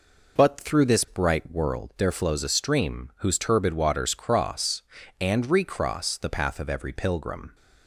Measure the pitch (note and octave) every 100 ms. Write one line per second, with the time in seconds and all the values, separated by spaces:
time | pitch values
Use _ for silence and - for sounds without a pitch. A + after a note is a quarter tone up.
0 | _ _ _ - F3 - - D3+ C3+ A2
1 | - - F2 D#2+ - E2 D2+ B1+ - -
2 | F#2+ - E2+ D2 C#2 - - D3 D#2 A#1+
3 | B1+ _ G2 - - A2+ F#2 D#2+ D#2 D2
4 | B1 - - A#2 A#1+ - - - _ -
5 | - _ F#2 A2 B2 F#3+ F#3 - C#2+ -
6 | - - E2 - C#2+ - D2 C#2 C2+ B1+
7 | F#2+ E2+ - - - _ _ _